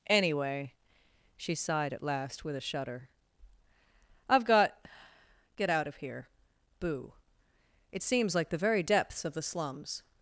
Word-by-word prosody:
"Anyway," 145 -9 +3 0.7
she 170 - -3
sighed 150 -3 -1
at - - -10
last 140 -3 -4
with 150 -3 -5
a 135 - -6
shudder, 130 -3 -6 1.2
"I've 265 -2 +6
got 220 -3 +7 0.8
get 200 -4 0
out 155 -3 +3
of 145 - -11
here. 130 -4 -10 0.5
Boo! - - -5 0.8
it 190 - -5
seems 225 -7 +2
like 170 -2 +1
the 170 - -2
very 210 -1 +3
depths 200 +1 +2
of 165 -3 -4
the 160 - -5
slums!" 150 -3 -5
155 Hz, 140 wpm, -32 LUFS, 140-195 Hz, 1.2 s, got